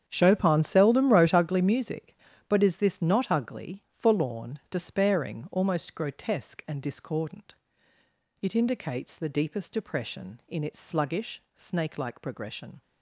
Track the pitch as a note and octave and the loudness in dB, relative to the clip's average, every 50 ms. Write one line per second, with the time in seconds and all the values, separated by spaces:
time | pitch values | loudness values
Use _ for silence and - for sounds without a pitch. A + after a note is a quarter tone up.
0 | _ _ - - F3 F3+ G#3+ G3 - E3 D#3 D3+ D#3 - - F#3+ G3 A3 A#3 C4 | _ _ 0 4 6 6 6 6 4 4 4 4 2 4 6 6 6 8 6 4
1 | C4+ C4+ A#3 F3+ E3 D#3+ - F3 E3+ D#3+ F#3 F#3 F3+ F#3+ A3 C4 A#3+ - - - | 4 6 6 6 6 6 4 2 2 2 0 2 2 2 2 0 -2 -6 -8 -10
2 | _ _ _ _ _ _ _ _ _ _ G#3 G3+ G3+ G3 E3+ - G#3 G3 - - | _ _ _ _ _ _ _ _ _ _ 2 4 4 2 2 2 0 0 0 0
3 | E3+ D#3+ F3+ - - - F3 D3 A#2+ - B2 A2+ A2 - G3 G3 _ _ _ _ | 0 2 2 2 2 0 -2 -2 -2 -6 -12 -12 -10 -12 -14 -14 _ _ _ _
4 | - A3+ A3 F#3+ D3 A#2+ A#2 A2+ A#2 A#2 C#3 - _ _ - F3+ - - _ G3 | 2 2 4 4 0 -2 -4 -8 -10 -10 -12 -14 _ _ -6 -6 -6 -4 _ 0
5 | G3 G3+ G3+ E3+ C3+ - A#2 A#2 B2 F#3 - F#3 F#3+ G3 F#3 E3 - - _ - | 2 2 2 0 -2 -4 -8 -10 -12 -6 -2 -2 0 0 -2 -4 -6 -10 _ -6
6 | D#3+ C#3+ - - - - G#3 C#3 - - - - _ - D3 C#3+ B2+ C#3+ - - | -6 -6 -6 -6 -4 -4 -4 -4 -6 -12 -18 -16 _ -8 -8 -6 -6 -6 -8 -8
7 | - - D#3+ D#3 D#3+ D3+ - - _ - - _ _ _ _ _ _ _ _ _ | -8 -4 -4 -4 -4 -6 -10 -16 _ -20 -20 _ _ _ _ _ _ _ _ _
8 | _ _ _ _ _ _ _ _ - F#3 - A3+ A#3 A#3+ B3+ - - D3+ B2 B2+ | _ _ _ _ _ _ _ _ -6 -2 0 0 0 0 -2 -4 -4 -6 -6 -6
9 | C#3 - - - E3 D#3 C#3 D3 D3+ D3+ _ - - - - A3 - - - C3+ | -8 -10 -10 -6 -6 -2 0 -2 -2 -2 _ -8 -10 -6 -8 -8 -6 -4 -6 -6
10 | A2+ - - - F#2 F#2 G#2+ B2 _ _ - E3 D3+ D3 - - - - - D#3 | -4 -6 -10 -12 -12 -14 -16 -18 _ _ -8 -6 -6 -6 -8 -12 -14 -4 -2 -2
11 | D3 C#3 D#3+ F#3+ A3+ - - - _ _ _ - - - - F3 D#3+ D3+ - - | -2 0 -2 -6 -6 -8 -14 -16 _ _ _ -20 -12 -6 -4 -4 -4 -4 -4 -6
12 | C3+ A#2+ - - - C#3 A#2+ - A2 G#2+ - - - B2 C3 C#3 _ _ _ _ | -8 -8 -8 -8 -10 -10 -8 -8 -10 -10 -10 -12 -14 -16 -18 -20 _ _ _ _